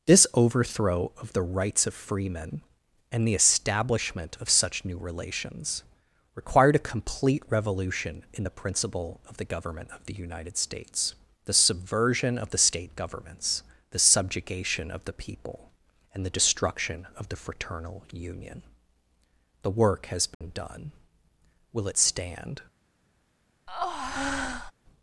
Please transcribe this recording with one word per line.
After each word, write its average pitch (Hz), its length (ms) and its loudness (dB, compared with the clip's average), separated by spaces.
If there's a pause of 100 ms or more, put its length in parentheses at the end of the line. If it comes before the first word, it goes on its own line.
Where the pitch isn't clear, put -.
This 185 260 12
overthrow 117 760 4 (100)
of 110 120 -12
the 95 100 0
rights 92 420 0
of 110 80 -2
freemen 95 680 -6 (500)
and 113 160 2
the 110 80 4
establishment 107 1040 2
of 117 80 -6
such - 340 2
new 90 140 -6
relations 87 880 -8 (500)
required 143 420 6
a - 120 0
complete - 640 0
revolution 95 840 -2
in 104 120 -6
the 92 60 -2
principle 92 760 -4
of - 80 -18
the - 80 -8
government 85 480 -8
of - 140 -18
the 98 100 -8
United 85 400 -10
States, - 600 -4 (280)
the - 100 -2
subversion 117 840 2
of 107 140 -6
the 104 60 -2
State - 380 2
governments, - 680 -6 (260)
the 113 100 -4
subjugation 92 880 2
of 90 140 -10
the - 80 -6
people, - 600 -12 (420)
and 92 120 -4
the 92 40 -2
destruction - 760 0 (120)
of 101 100 -10
the - 80 -6
fraternal - 720 -10
Union. 87 520 -12 (1040)
The 101 80 0
work 104 340 4
has 90 220 -2
been 85 260 -14
done. - 400 -10 (800)
Will 101 160 -2
it - 100 -2
stand? - 640 -2 (2500)